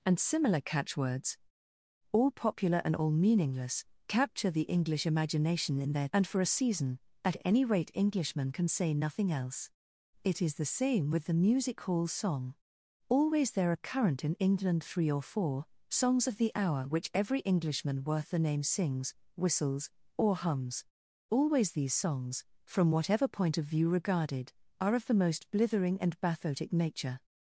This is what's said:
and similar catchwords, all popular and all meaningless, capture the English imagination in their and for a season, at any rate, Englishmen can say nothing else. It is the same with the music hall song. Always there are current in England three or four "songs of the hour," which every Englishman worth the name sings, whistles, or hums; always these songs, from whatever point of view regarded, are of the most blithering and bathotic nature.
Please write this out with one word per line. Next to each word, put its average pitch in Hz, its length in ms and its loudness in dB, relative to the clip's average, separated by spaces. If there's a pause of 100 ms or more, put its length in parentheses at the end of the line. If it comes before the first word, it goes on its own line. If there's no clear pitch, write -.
and 180 140 4
similar 247 420 0
catchwords, 139 760 -4 (720)
all 254 200 4
popular 185 520 0
and 160 120 0
all 156 160 0
meaningless, 151 760 2 (220)
capture 220 440 0
the 156 160 0
English 160 380 0
imagination 156 760 0
in 143 140 -2
their 143 200 -2
and 196 140 2
for 190 140 0
a 180 120 0
season, 147 460 -2 (260)
at 180 200 0
any 240 200 4
rate, 208 300 0
Englishmen 175 560 0
can 170 160 -2
say 165 260 0
nothing 156 380 -2
else. 131 400 -6 (520)
It 185 180 -2
is 160 140 0
the 151 100 -4
same 226 460 0
with 160 140 -2
the 175 80 -2
music 220 480 2
hall 170 260 0
song. 135 480 -4 (540)
Always 302 420 2
there 180 200 2
are 170 60 0
current 202 460 -2
in 151 120 0
England 190 480 2
three 160 280 0
or 143 120 0
four 143 420 -2 (240)
"songs 254 380 0
of 220 100 -6
the 226 180 0
hour," 160 280 0
which 151 300 -2
every 208 280 0
Englishman 147 640 -2
worth 151 240 -2
the 170 100 -2
name 147 240 0
sings, 135 520 -2 (200)
whistles, 143 560 -2 (260)
or 208 180 2
hums; 143 500 -4 (460)
always 269 420 2
these 139 200 -2
songs, 131 520 -4 (200)
from 170 260 2
whatever 180 380 2
point 170 300 0
of 151 60 -2
view 160 260 2
regarded, 165 600 -2 (280)
are 202 140 0
of 240 120 -2
the 214 140 4
most 170 300 0
blithering 196 500 2
and 180 200 0
bathotic 160 520 -2
nature. 156 500 -2 (180)